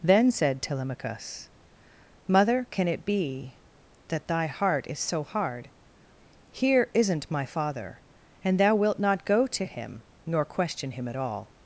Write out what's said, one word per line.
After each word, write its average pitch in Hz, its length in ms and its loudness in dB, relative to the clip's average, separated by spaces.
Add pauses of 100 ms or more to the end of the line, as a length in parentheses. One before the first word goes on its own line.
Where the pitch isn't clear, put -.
Then 214 280 6
said 135 300 0
Telemachus, 131 880 -8 (760)
'Mother, 214 440 4
can 185 160 0
it - 180 -2
be 135 520 -4 (500)
that 160 200 -4
thy 165 200 0
heart 156 400 0
is - 120 -8
so 156 240 -4
hard? 135 460 -6 (800)
Here 262 440 2
isn't 196 360 2
my 143 160 -2
father, 139 560 -6 (420)
and 185 160 2
thou 202 160 6
wilt 208 240 2
not 196 260 0
go 220 220 4
to - 180 -4
him 113 380 -12 (220)
nor 160 200 0
question 151 460 -4
him 123 160 -6
at 120 80 -6
all.' 110 380 -6 (120)